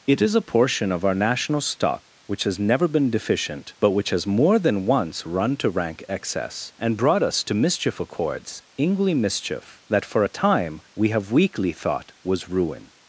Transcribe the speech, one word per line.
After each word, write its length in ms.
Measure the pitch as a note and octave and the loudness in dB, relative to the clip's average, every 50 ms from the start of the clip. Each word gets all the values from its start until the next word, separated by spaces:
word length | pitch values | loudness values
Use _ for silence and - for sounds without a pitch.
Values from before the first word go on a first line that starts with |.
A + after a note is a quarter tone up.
| _ | _
It 140 | - C#3 C3+ | 2 4 4
is 120 | G#3 A3 G#3 | 4 2 2
a 80 | A3+ | 0
portion 500 | - - - A#2 B2 C3+ - - G#2+ F#2+ | 0 2 4 4 4 4 2 -2 0 -2
of 140 | F#2 E2+ F#2 | -2 2 2
our 80 | G2 F#2+ | 2 2
national 480 | F#2+ G2+ A2+ B2 B2+ - - D3+ D3+ | 2 2 0 0 -2 -2 -2 -2 -2
stock, 420 | - - - - - D#2+ B1 - _ _ _ _ _ | -2 -4 -2 0 0 -2 -2 -4 _ _ _ _ _
which 200 | - G2+ - - | -6 -6 -2 -2
has 120 | G#2+ F#2 | -2 0
never 300 | F#2 G#2 G#2 A#2+ C3+ F3+ | 0 2 2 2 2 2
been 240 | E3 D3 D3+ C#3+ B2 | 2 2 2 2 2
deficient, 640 | A2+ G#2+ - - G2 - - - D#2 C#2+ - - - _ | 0 -2 0 0 0 0 0 -6 -8 -10 -12 -16 -4 _
but 120 | - G#2 | 2 2
which 180 | F#2+ G2+ G2 - | 4 2 0 0
has 160 | G#2 F2+ E2 | -2 0 0
more 320 | G2+ G2+ G#2+ C#3 F3+ G#3+ | 0 2 4 4 4 4
than 280 | A3+ F3 D3+ G#2+ G2 F#2+ | 4 2 2 0 2 2
once 400 | G#2+ C#3 C3 F#2 E2 - - - | 2 2 2 0 -2 -6 -10 -8
run 320 | D#2+ E2+ F#2 G2+ A#2+ C#3 | -4 -2 0 0 0 0
to 120 | C3 - A2+ | 0 -2 -2
rank 340 | E2+ F#2 E2+ E2 - - - - | 0 0 -4 -4 -6 -10 -8 -8
excess, 640 | F#2+ - - - - - A1+ - - - - - - - | -8 -6 -6 -6 -6 -6 -6 -8 -10 -14 -14 -16 -10 -4
and 180 | G#2+ A#2 A2+ | -4 -2 -2
brought 240 | G2+ A#2 C#3+ F3 G3+ | 2 2 2 2 2
us 220 | D#3 F2 - - - | 0 0 -2 -4 -4
to 100 | - G#2+ | -2 0
mischief 460 | G#2 B2+ F3+ - - - C3 - - | 0 2 0 0 -2 -2 -4 -4 -4
accords 640 | F2 - - - F2 D2+ C2 A#1+ - - - - _ _ _ - | -10 -8 -4 -4 -4 -4 -4 -8 -10 -14 -16 -16 _ _ _ -2
ingly 360 | C#3 F3+ G3 F#3 G3 F#3+ E3+ | 0 0 0 0 0 0 2
mischief 680 | C3+ A2 G2 - - - - D#2 B1 - - - - _ _ | 0 0 0 -2 -4 -6 -6 -8 -8 -10 -16 -20 -20 _ _
that, 160 | G#2+ G2+ - | 0 0 0
for 180 | - - A2+ | 0 0 0
a 60 | G2+ | 0
time, 520 | F#2+ - - - G#3 G3 B2 F2 D#2+ D#2 D#2+ - _ _ | 0 0 0 2 2 2 2 0 -2 -6 -10 -16 _ _
we 140 | - G#2+ G#2+ | 0 0 2
have 220 | A2 A2 G2 G2 | 2 0 -2 2
weakly 400 | A2+ D3 F#3+ F#3+ - - F#2+ F2 | 2 2 2 2 0 -2 -2 -2
thought 420 | D#2 - - F2 D2 C2+ - - - _ _ | -2 -2 -2 -2 -2 -2 -6 -12 -20 _ _
was 240 | F2+ F#2+ F2 - | -2 -2 -2 -2
ruin. 420 | - F2+ F#2 F2 D#2+ C2+ A1+ - - _ _ _ | -2 -2 0 0 0 -4 -10 -14 -20 _ _ _